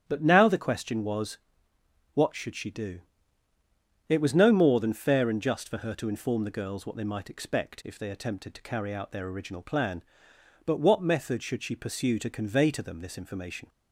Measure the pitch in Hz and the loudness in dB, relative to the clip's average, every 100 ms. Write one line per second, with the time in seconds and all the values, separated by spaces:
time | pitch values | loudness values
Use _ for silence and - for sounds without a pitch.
0 | _ 143 151 180 220 180 - 113 - 113 | _ 0 6 8 8 4 -2 -4 -4 -4
1 | 104 104 107 - _ _ _ _ _ _ | -2 -2 -4 -8 _ _ _ _ _ _
2 | _ - 151 - - - 107 98 104 90 | _ 0 0 0 -10 -8 -10 -8 -8 -10
3 | _ _ _ _ _ _ _ _ _ _ | _ _ _ _ _ _ _ _ _ _
4 | _ 160 147 147 220 202 160 120 110 107 | _ 2 4 6 8 8 6 6 2 -2
5 | - 139 120 110 131 117 - 110 113 - | 2 2 2 0 -2 -4 -6 -8 -8 -6
6 | 113 104 - 117 104 107 98 98 - - | -4 -4 -2 -2 -2 -4 -6 -8 -8 -6
7 | 104 104 - - - 127 - - - - | -4 -6 -8 -14 -4 -4 -4 -12 -16 -10
8 | 104 98 123 98 107 - - 117 101 101 | -10 -8 -8 -8 -12 -16 -8 -6 -4 -6
9 | 101 104 92 95 - 92 - 151 113 87 | -8 -8 -8 -8 -10 -12 -4 -2 -2 -4
10 | _ _ _ _ _ _ - 147 156 214 | _ _ _ _ _ _ -4 2 4 4
11 | 175 160 - 117 - 123 - 117 113 - | 2 0 -2 -6 -4 -8 -6 -8 -8 -2
12 | 127 110 117 - 107 123 151 143 95 82 | 0 0 -2 -6 -2 2 2 0 -8 -10
13 | 90 - 87 95 90 - - _ _ | -12 -12 -10 -10 -8 -12 -16 _ _